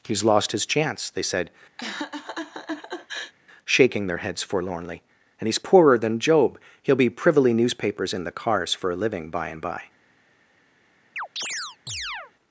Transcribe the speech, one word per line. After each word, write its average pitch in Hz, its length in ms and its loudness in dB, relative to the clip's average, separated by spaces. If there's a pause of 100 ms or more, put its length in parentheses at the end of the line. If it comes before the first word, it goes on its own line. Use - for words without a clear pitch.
"He's 101 160 -2
lost 107 280 4
his 104 140 -2
chance!" 147 460 -4
they 95 100 -6
said, 90 300 -4 (2250)
shaking 113 420 2
their 87 140 -4
heads 92 220 -6
forlornly 87 580 -6 (380)
"And 104 80 -4
he's 110 120 -2
poorer 151 420 6
than 113 180 0
Job! 127 400 4 (240)
He'll 139 140 2
be 123 140 4
privily 135 440 4
newspapers 113 600 0
in 90 100 -6
the 85 80 -8
cars 98 420 -2
for - 160 -4
a 87 60 -2
living 92 340 -4
by 80 200 -6
and 80 120 -12
by!" 82 220 -8 (2750)